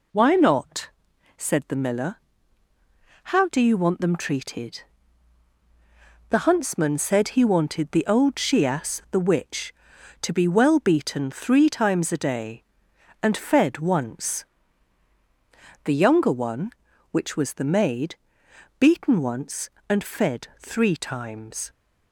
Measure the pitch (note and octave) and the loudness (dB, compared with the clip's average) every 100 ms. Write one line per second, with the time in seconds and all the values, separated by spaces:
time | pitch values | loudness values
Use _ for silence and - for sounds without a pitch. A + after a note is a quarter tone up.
0 | _ G#3 B3 F#4+ C4 C3+ - - - _ | _ 2 4 6 4 2 -2 -14 -14 _
1 | _ _ _ _ - D3+ - C3+ C3 A#2+ | _ _ _ _ -4 -4 -2 -4 -2 -4
2 | C#3+ A3+ _ _ _ _ _ _ _ _ | -6 -8 _ _ _ _ _ _ _ _
3 | _ _ - F#4 F#4 - A#3+ G#3+ F3 F3+ | _ _ -2 0 2 2 2 2 0 0
4 | F3 E3+ - C#3 - - A#2 - - _ | -2 -2 -2 -6 -6 -12 -12 -14 -20 _
5 | _ _ _ _ _ _ _ _ _ _ | _ _ _ _ _ _ _ _ _ _
6 | - _ _ A3+ - F4 C4 - D3+ D3 | -20 _ _ 0 2 2 0 -2 0 0
7 | - G3+ G#3+ - A#3+ F3+ D3+ - D3+ E3 | 0 0 2 2 4 4 0 -4 -2 -2
8 | F3 A3 C#4 - - B3+ C3+ D3 - - | 2 2 2 0 0 2 2 -2 -6 -12
9 | _ F#3+ F3+ D3+ - - - _ _ - | _ -2 0 0 -2 -12 -12 _ _ -20
10 | - - - F3+ F3 F#3 C4+ D#4+ - D#3 | -20 -12 -4 0 2 4 4 4 2 0
11 | - C#3+ C3+ - - C4 D4+ - G#3+ F#3 | 0 -6 -6 -6 2 4 4 2 0 0
12 | E3 E3+ D3+ A#2+ A2 A2+ _ _ _ _ | -2 -2 -2 -4 -8 -14 _ _ _ _
13 | _ _ - G#3 - D4 E3 - E3 F3 | _ _ -2 -2 2 2 2 -2 -2 -2
14 | A#2+ - - - - _ _ _ _ _ | -2 -10 -8 -10 -12 _ _ _ _ _
15 | _ _ _ _ _ _ - - - C#3+ | _ _ _ _ _ _ -20 -10 -4 2
16 | G3+ E4 A#3+ B2 A#2 A#2 G#3 _ _ _ | 4 4 2 -2 -4 -6 -10 _ _ _
17 | _ E3+ - - C#3+ - C#3+ G3 F#3+ A#2+ | _ -4 -4 -4 -4 -4 0 0 0 -2
18 | D#3+ - _ _ _ - - _ C#4+ F4 | -8 -10 _ _ _ -20 -20 _ 4 4
19 | - G#3 B2+ A#2+ D3 - - _ _ G#3 | 2 0 0 -4 -8 -12 -12 _ _ -2
20 | - - F#3+ A#2+ - _ - A3+ A3 D#3+ | -2 -2 -2 -2 -10 _ -10 0 0 0
21 | - B2+ A#2 A2 A2 - - _ _ _ | -6 -10 -10 -14 -14 -14 -14 _ _ _
22 | _ | _